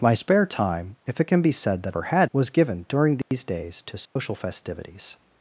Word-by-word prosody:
My 115 -1 +6
spare 195 - +4
time, 95 - -2
if 125 - -6
it 165 - +4
can 175 +1 +4
be 165 -2 +4
said 100 -10 0
that 95 - -6
ever 85 -2 -4
had 180 0 +4
was 135 -3 +1
given 95 - +2
during 145 +1 +3
these 130 -1 -3
days 85 -2 -7
to - - -12
social - - -5
festivities. - - -8
130 Hz, 210 wpm, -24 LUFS, -, -, My